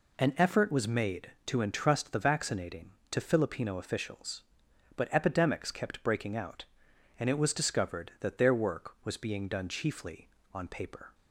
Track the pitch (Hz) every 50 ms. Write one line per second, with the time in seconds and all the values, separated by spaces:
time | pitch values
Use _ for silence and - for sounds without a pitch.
0 | _ _ _ - 131 135 - - 175 180 - 214 208 208 147 135 107 107 117 120
1 | 113 101 90 - - - - _ _ - - 123 110 104 - - - 151 147 -
2 | - - - 110 - 139 151 151 - - 120 95 87 87 - 82 82 92 - _
3 | _ _ - 131 - - - 160 147 - - - 120 104 95 90 - - 117 104
4 | - - - _ - - - - _ _ _ _ _ _ _ _ _ _ - -
5 | 123 - - 160 - 180 - 170 170 156 95 - - - - - - - - -
6 | _ 120 110 - - 101 104 113 98 78 - - - _ _ _ - _ _ _
7 | _ _ _ - 120 123 139 147 151 147 - - - - - 117 98 - - 85
8 | 85 - - _ - 101 - - 123 127 127 113 110 98 85 80 _ - - _
9 | _ 113 - - - 110 104 101 98 92 107 98 95 87 - - - 156 - -
10 | - 87 80 - - _ _ _ _ _ - 95 90 87 - - 98 - - -
11 | - - _ _ _ _